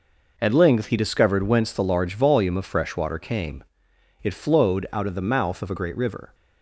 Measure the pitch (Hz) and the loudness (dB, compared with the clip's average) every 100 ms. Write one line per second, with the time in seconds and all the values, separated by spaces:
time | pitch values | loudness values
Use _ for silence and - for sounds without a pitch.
0 | _ _ _ _ 110 131 175 117 104 110 | _ _ _ _ 0 6 6 4 0 -2
1 | 107 - 107 98 98 117 113 - 95 90 | 0 2 2 2 2 2 0 -2 0 0
2 | 90 101 139 139 92 90 - 87 78 - | -2 0 2 4 2 -2 -2 -4 -4 -4
3 | 78 80 - 113 80 67 - _ _ _ | -6 -6 -6 -6 -6 -10 -18 _ _ _
4 | _ _ 104 - - 156 107 95 - 107 | _ _ -8 -6 2 4 4 0 -4 -6
5 | 101 90 95 131 90 92 92 98 87 - | -4 -4 -2 -2 -2 -6 -8 -6 -6 -4
6 | 123 - - _ _ _ | -6 -6 -16 _ _ _